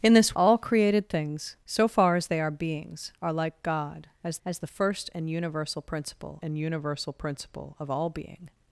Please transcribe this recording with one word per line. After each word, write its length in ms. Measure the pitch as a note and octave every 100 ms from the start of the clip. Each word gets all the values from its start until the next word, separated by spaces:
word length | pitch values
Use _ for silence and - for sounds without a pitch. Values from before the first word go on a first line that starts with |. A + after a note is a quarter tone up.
In 100 | A3
this 220 | A3+ A3 -
all 220 | F#3 A3+
created 500 | - A3+ G#3 G#3 G3+
things, 480 | E3 D3+ D3+ - -
so 240 | - - A3
far 280 | - F3+ F3
as 100 | -
they 120 | D#3+
are 120 | D#3
beings, 640 | D3 E3 D3+ E3+ D#3 - _
are 100 | E3+
like 300 | D#3+ D#3+ _
God 460 | E3+ D#3 D3 D#3+ D3+ _
as 160 | E3+ D#3+
as 160 | - E3+
the 80 | D#3+
first 440 | - G3 G3 -
and 140 | F3 D#3+
universal 540 | E3 E3+ D#3 D3+ -
principle 600 | - D#3 C#3+ - - D3+
and 140 | D#3+ D3+
universal 560 | D#3+ D#3+ D3 C#3+ -
principle 640 | - D3+ C#3 - B2+ C#3 D3
of 100 | C#3+
all 200 | C3+ E3
being. 400 | D#3+ - - F3 _ _